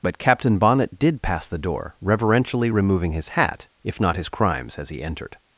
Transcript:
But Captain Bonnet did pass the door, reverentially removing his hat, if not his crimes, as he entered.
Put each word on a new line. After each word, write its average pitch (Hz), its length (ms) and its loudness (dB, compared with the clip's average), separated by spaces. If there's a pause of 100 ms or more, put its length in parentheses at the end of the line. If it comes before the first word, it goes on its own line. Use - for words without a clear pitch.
But 90 160 -4
Captain 123 400 2
Bonnet 113 400 2
did 151 240 0
pass 85 260 -4
the 85 120 -6
door, 78 420 -6
reverentially 113 720 2
removing 98 420 2
his 78 180 -6
hat, - 380 -2 (160)
if - 160 -8
not 90 160 2
his 87 140 -6
crimes, 71 500 -2
as 73 100 -10
he 73 140 -10
entered. - 360 -10 (180)